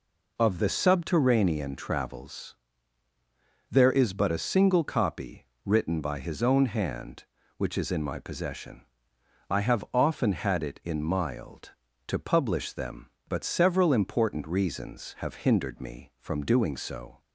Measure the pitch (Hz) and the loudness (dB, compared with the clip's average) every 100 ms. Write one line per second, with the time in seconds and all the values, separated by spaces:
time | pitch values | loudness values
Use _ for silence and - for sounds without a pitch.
0 | _ _ _ - 113 90 101 - 185 185 | _ _ _ 0 0 2 0 2 2 2
1 | 160 170 131 120 95 76 69 69 - 73 | 2 2 4 4 4 2 -4 -6 -4 -2
2 | 64 62 67 - - _ _ _ _ _ | -2 -8 -12 -14 -16 _ _ _ _ _
3 | _ _ _ _ _ _ _ 131 127 139 | _ _ _ _ _ _ _ 4 6 6
4 | 117 98 98 82 - 185 196 180 151 120 | 2 2 0 0 0 4 4 4 0 0
5 | 92 - 62 - _ _ 98 107 - 82 | -2 -2 -12 -12 _ _ 0 2 2 -2
6 | 73 73 71 78 120 135 131 107 85 58 | -2 -4 -4 -2 2 2 2 0 -2 -4
7 | 58 65 _ _ _ _ 95 - 80 85 | -10 -14 _ _ _ _ -2 -2 -2 -2
8 | 73 71 - 76 80 - 60 55 _ _ | -2 -6 -8 -6 -6 -6 -14 -16 _ _
9 | _ _ _ _ _ 98 104 117 - 123 | _ _ _ _ _ 0 2 0 0 2
10 | 147 156 113 87 104 90 76 - 87 78 | 2 2 0 0 0 0 -2 -6 -4 -2
11 | 78 92 78 58 55 - - _ _ _ | 0 0 -2 -6 -12 -16 -20 _ _ _
12 | - 95 - 170 127 80 - - 64 58 | -6 -6 0 0 2 -2 -2 -6 -8 -8
13 | - _ _ 90 - - 180 175 180 123 | -16 _ _ -6 -4 2 2 4 4 4
14 | 98 - 113 78 76 92 92 - 57 55 | 2 0 0 -2 -2 0 0 -2 -10 -12
15 | - - 76 - 135 107 67 60 64 60 | -16 -8 -8 -2 2 2 0 -8 -10 -12
16 | 69 _ - 76 71 120 90 67 - 62 | -18 _ -6 -4 2 2 2 -4 -8 -10
17 | 58 - _ | -10 -18 _